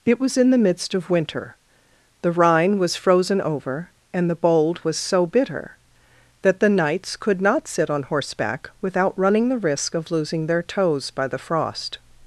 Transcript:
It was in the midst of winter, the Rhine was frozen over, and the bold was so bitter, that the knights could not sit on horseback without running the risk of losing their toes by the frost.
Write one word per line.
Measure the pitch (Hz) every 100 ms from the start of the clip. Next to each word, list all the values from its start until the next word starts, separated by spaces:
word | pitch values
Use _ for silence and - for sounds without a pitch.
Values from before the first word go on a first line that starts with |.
It | - 233
was | 262 262
in | 254
the | 254
midst | 202 180 -
of | 190 180
winter, | 175 156 131 101 - _ _ _ _ _ _
the | 175
Rhine | 170 170 165 175 202
was | 175
frozen | - - 180 185 196
over, | 160 147 - 135 175 _ _
and | 185 175
the | 165
bold | 170 165 156 175
was | 160 151
so | - 190 175
bitter, | 233 269 147 - - _ _ _ _ _ _
that | 190 185
the | 208
knights | 196 151 180 - -
could | - 185
not | 196 294 -
sit | - 156
on | 147
horseback | 135 147 - - 107 120 - _
without | 190 185 190 -
running | 190 214 240
the | 254
risk | 180 139 -
of | 170 160
losing | 165 151 165 156
their | 170
toes | 170 - 185 143 -
by | - 135
the | 127
frost. | - 165 113 - - - _ -